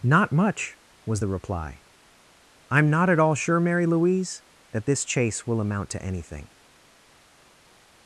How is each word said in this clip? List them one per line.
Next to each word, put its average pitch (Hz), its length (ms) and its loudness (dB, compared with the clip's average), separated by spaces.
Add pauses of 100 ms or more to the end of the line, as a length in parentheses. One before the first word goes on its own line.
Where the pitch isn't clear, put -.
"Not 156 280 4
much," 180 480 0 (260)
was 110 160 -2
the 104 80 -2
reply. 85 560 -6 (880)
"I'm 151 180 4
not 165 220 2
at 165 80 4
all 156 160 4
sure, 170 260 0
Mary 175 280 2
Louise, 175 560 0 (260)
that 110 160 -4
this 139 220 -2
chase 120 420 -2
will 113 140 0
amount 101 260 -2
to - 180 -10
anything. 80 440 -8 (1600)